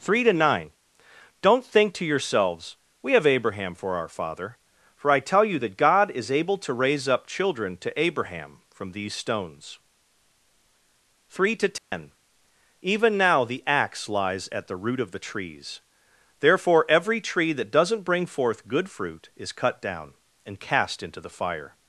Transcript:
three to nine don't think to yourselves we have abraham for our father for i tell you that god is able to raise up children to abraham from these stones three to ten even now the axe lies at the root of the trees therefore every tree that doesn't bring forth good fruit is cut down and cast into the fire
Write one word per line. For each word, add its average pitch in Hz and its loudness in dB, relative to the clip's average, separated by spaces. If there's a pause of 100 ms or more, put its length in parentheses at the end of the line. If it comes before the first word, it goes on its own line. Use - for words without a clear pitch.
three 233 2
to 226 6
nine 135 2 (720)
don't 240 6
think 214 4
to - -6
yourselves 101 -2 (280)
we 269 0
have 185 4
abraham 107 0
for 95 -6
our 82 -4
father 87 -10 (380)
for 143 0
i 139 4
tell 196 2
you 185 -4
that 113 -4
god 185 4
is 113 -8
able 165 0
to 190 -8
raise 131 0
up 131 0
children 117 -4
to - -8
abraham 92 -6
from 92 -14
these 104 -8
stones 90 -8 (1500)
three 202 0
to 202 0
ten 90 -10 (680)
even 208 0
now 175 4
the 123 -6
axe 139 -2
lies 95 -2
at 87 -8
the 98 -8
root 117 -4
of 98 -6
the 98 -10
trees 82 -12 (580)
therefore 170 4
every 185 2
tree 165 -2
that 120 -4
doesn't 175 2
bring 180 0
forth 120 -2
good 160 -2
fruit 82 -10
is - -12
cut - -4
down 80 -8 (320)
and 101 -12
cast - -2
into 85 -12
the 82 -16
fire 82 -8 (140)